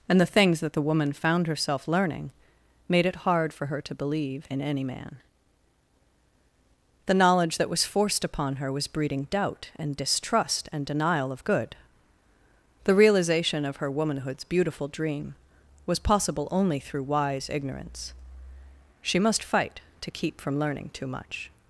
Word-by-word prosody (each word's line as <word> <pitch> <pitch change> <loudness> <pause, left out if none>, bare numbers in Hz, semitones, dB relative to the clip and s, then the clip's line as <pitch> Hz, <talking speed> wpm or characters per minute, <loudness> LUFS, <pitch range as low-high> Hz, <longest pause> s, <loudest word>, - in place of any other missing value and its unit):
And 185 - +6
the 175 - +7
things 180 -4 +5
that 155 -2 -4
the 155 - 0
woman 150 -1 +1
found 165 +3 +1
herself 150 -3 -1
learning 155 - 0 0.6
made 175 0 +5
it 185 -1 0
hard 165 -5 +1
for 145 - -7
her 140 -1 -5
to - - -10
believe 140 0 -4
in 135 0 -4
any 145 -1 -3
man. 130 +2 -9 1.9
The 190 - +3
knowledge 180 -3 +5
that - - 0
was 170 - +3
forced 205 -2 +1
upon 140 -6 -3
her 135 -1 -4
was 140 +1 -2
breeding 145 -3 -3
doubt 200 +6 -3
and 145 -3 -6
distrust 200 - +1
and 150 -3 -5
denial 150 -2 0
of 130 - -11
good. - - -1 1.1
The 195 - +5
realization 170 -7 +5
of 140 0 -6
her 145 - -3
womanhood's 135 -3 -4
beautiful 160 -5 -1
dream 150 -1 -5 0.5
was 175 -1 0
possible 190 -8 +1
only 180 -6 +1
through 140 0 -7
wise 140 -1 -1
Ignorance. 65 - -7 0.9
She 180 - +2
must 220 +1 +3
fight - - -1 0.2
to - - -8
keep 165 -4 -5
from 140 0 -3
learning 150 +2 -3
too 135 - -9
much. 130 - -9
150 Hz, 160 wpm, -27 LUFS, 140-175 Hz, 1.9 s, the